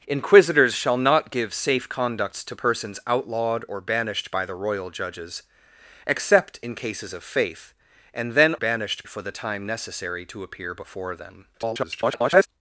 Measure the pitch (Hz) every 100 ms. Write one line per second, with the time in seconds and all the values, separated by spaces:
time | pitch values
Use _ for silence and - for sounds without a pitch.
0 | - 143 - 202 165 147 127 107 135 123
1 | 131 151 - 123 110 - - 131 - -
2 | 123 110 101 - - 120 123 117 107 98
3 | - 123 107 113 113 113 - 101 92 113
4 | 113 101 - 95 92 90 104 101 92 85
5 | 92 87 85 - _ _ _ - - -
6 | - 143 - 202 - - 120 117 117 104
7 | 101 87 - 139 101 78 - _ _ _
8 | _ 120 120 120 156 165 113 117 104 -
9 | - 107 98 - 113 101 101 113 - -
10 | 90 87 90 104 92 - 87 87 - 95
11 | 92 85 87 92 98 _ 117 120 117 -
12 | 113 - 120 185 - _